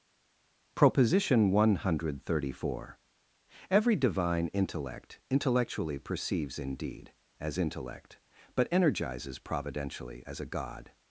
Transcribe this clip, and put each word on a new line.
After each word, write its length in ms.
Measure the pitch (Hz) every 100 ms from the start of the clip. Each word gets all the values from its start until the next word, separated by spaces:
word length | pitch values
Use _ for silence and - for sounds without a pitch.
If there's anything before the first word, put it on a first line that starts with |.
| _ _ _ _ _ _ _
PROPOSITION 760 | - 139 135 117 185 - 120 101
one 240 | 101 110 95
hundred 440 | 98 80 80 71
thirty 440 | - 80 69 -
four. 360 | 73 60 57 - _ _ _ _ _ - -
Every 240 | 196 226
divine 540 | 185 123 90 87 85 85
intellect, 680 | 101 95 82 67 57 - - _
intellectually 680 | 135 139 123 120 - 82 71
perceives 640 | - 87 - 92 71 67
indeed, 520 | 69 67 73 55 55 _ _ _
as 180 | 76 78
intellect, 600 | 80 - 62 57 _ - _ - -
but 120 | - 123
energizes 720 | 185 175 98 73 64 69 67
providentially 840 | - 76 69 71 71 - 62 60
as 160 | 65 71
a 40 |
God. 460 | 71 85 62 57 58 _ _